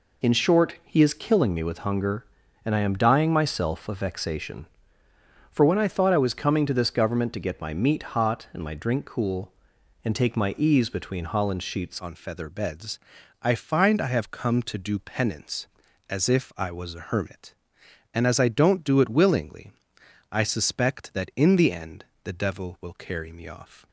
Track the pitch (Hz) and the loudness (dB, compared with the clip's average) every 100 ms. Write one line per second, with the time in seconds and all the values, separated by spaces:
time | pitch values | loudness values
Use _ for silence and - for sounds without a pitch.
0 | _ _ 120 117 - 170 165 - _ 160 | _ _ 2 2 4 4 4 -2 _ 4
1 | 151 - - 214 117 82 82 82 101 98 | 4 2 2 2 4 0 -4 -4 -2 0
2 | 98 104 _ _ _ _ 113 107 104 98 | -2 -4 _ _ _ _ -2 0 0 2
3 | 117 139 160 160 151 - 82 - - 98 | 4 4 4 2 0 -2 -4 -4 -8 -6
4 | 95 - - 78 - 53 80 _ _ _ | -6 -6 -6 -6 -8 -12 -16 _ _ _
5 | _ _ _ _ _ - 151 196 208 - | _ _ _ _ _ 2 4 4 0 2
6 | 190 175 123 - 147 151 143 127 117 - | 2 4 2 0 0 2 2 0 0 2
7 | 110 120 120 98 90 - 80 80 127 156 | 2 2 -2 -2 -6 -4 -6 0 0 0
8 | - 120 110 113 - - 76 78 113 135 | -4 -2 0 -2 -10 -10 -8 -6 -2 -4
9 | - - 101 92 95 _ _ _ _ _ | -4 -4 -2 -2 -8 _ _ _ _ _
10 | 113 107 123 113 101 - 156 143 117 92 | -6 0 0 0 -2 0 2 4 2 -6
11 | - 92 80 107 104 92 - 101 90 - | -6 -6 -2 -2 0 -2 -4 -6 -6 -10
12 | 90 78 - 85 78 92 98 80 110 - | -12 -12 -12 -10 -10 -6 -6 -6 -14 -14
13 | _ - - _ 120 117 - 156 202 214 | _ -20 -20 _ -2 -2 -2 2 2 2
14 | 131 123 - - 123 120 117 101 90 101 | 0 -2 -4 -4 0 0 -2 -8 -4 -6
15 | - - 120 76 - - - _ _ _ | -4 -2 -2 -4 -12 -14 -14 _ _ _
16 | _ 98 - 127 - - 92 87 90 82 | _ -4 2 0 0 -8 -6 -6 -10 -12
17 | - 110 80 - - _ _ _ - _ | -4 -2 -2 -12 -20 _ _ _ -20 _
18 | _ 117 123 123 123 110 160 190 147 139 | _ 0 2 4 2 4 2 2 2 2
19 | 123 120 196 135 76 - - _ _ _ | 4 4 4 2 -2 -16 -20 _ _ _
20 | - _ _ 107 107 110 - - 127 - | -20 _ _ -2 -2 -2 -4 0 -2 -2
21 | - 95 92 - 160 190 151 87 80 - | -10 -8 -6 2 4 6 4 0 -10 -14
22 | - _ - 90 101 95 92 87 87 - | -20 _ -12 -4 -4 -4 -10 -10 -14 -14
23 | - 85 80 85 82 78 - - _ | -8 -8 -8 -14 -16 -16 -20 -20 _